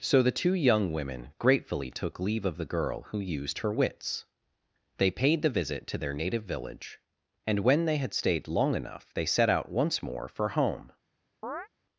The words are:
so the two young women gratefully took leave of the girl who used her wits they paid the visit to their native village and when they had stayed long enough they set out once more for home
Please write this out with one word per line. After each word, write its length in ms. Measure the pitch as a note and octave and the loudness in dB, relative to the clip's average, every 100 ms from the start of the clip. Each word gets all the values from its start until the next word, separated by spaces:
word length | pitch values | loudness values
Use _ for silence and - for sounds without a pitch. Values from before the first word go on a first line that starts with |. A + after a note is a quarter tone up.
so 200 | - C3+ | 4 4
the 80 | B2 | 4
two 240 | - F3+ | 2 0
young 360 | F#3+ C3+ G#2+ F#2+ | 4 4 4 2
women 380 | D#2+ C#2 B1+ B1+ - | 0 -2 -6 -10 2
gratefully 540 | B2 C3+ - D#2 C2 | 4 4 2 -4 -4
took 280 | - F2 - | -4 -6 -2
leave 240 | F#2+ A2 | -2 0
of 140 | F#2+ D#2+ | -2 -4
the 80 | |
girl 380 | D#2+ E2+ C#2+ A1+ - | -4 -2 -2 -4 -6
who 100 | G#2+ | -6
used 400 | F#2+ D2 C#2+ - | -2 -4 -4 -4
her 120 | G#2+ | -2
wits 540 | A2+ C3 - - - - _ _ _ _ _ _ - | 0 -2 -2 -10 -10 -12 _ _ _ _ _ _ 0
they 140 | F#2+ | 0
paid 320 | - C3+ D#3 | 2 0 2
the 60 | D3+ | 2
visit 360 | A2 D2 C#2+ - | 0 -2 -4 -4
to 100 | D#2 | -4
their 180 | D2 | -4
native 260 | C#2+ E2+ A2+ | -2 -2 -2
village 560 | G#2 D2 A#1+ A#1+ - - _ _ _ _ | -4 -6 -6 -10 -14 -16 _ _ _ _
and 160 | - G#2 | -2 2
when 240 | G#2 D3+ | 4 4
they 120 | E3 D3+ | 2 -2
had 160 | C3 | -2
stayed 340 | - G2+ E2 - | -2 0 0 0
long 280 | F2 C#3+ | 0 2
enough 380 | G2+ A#1 - - | 0 -4 -12 -8
they 120 | - E2 | -4 0
set 240 | - A2+ | 2 4
out 220 | F2 - | 2 0
once 280 | F#2+ D#3 - | 0 0 -2
more 280 | C#2 B1 B1+ | -4 -6 -8
for 220 | - G#2+ | -4 -2
home 420 | - B2 A#1+ A#1 _ _ _ _ _ A#3+ D#4 G#4+ _ _ | 0 0 -2 -10 _ _ _ _ _ -10 -10 -12 _ _